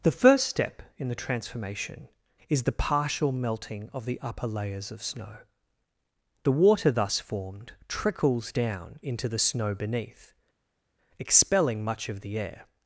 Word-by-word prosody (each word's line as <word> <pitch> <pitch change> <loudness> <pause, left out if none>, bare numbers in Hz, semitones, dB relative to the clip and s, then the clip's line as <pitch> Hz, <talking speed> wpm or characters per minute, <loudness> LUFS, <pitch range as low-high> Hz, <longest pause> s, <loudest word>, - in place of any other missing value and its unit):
The 165 - +5
first 260 +5 +7
step 260 - -3 0.2
in 135 -4 -5
the 120 - -5
transformation 110 -4 -6 0.4
is 145 -5 +1
the - - +1
partial 145 0 0
melting 110 -4 -5
of 130 -4 -8
the 125 0 -4
upper 120 +1 -6
layers 100 -2 -6
of - - -12
snow. - - -7 1.0
The 135 - +3
water 180 +2 +6
thus 105 -5 +1
formed 100 +3 -9
trickles 140 - -1
down 110 - -4
into 125 -3 -4
the 115 - -5
snow 110 -2 +2
beneath, 105 +3 -6 0.9
expelling 150 - +6
much 110 0 -4
of 100 -2 -7
the 105 +2 -6
air. 105 - -8
120 Hz, 145 wpm, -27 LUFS, 105-140 Hz, 1.0 s, first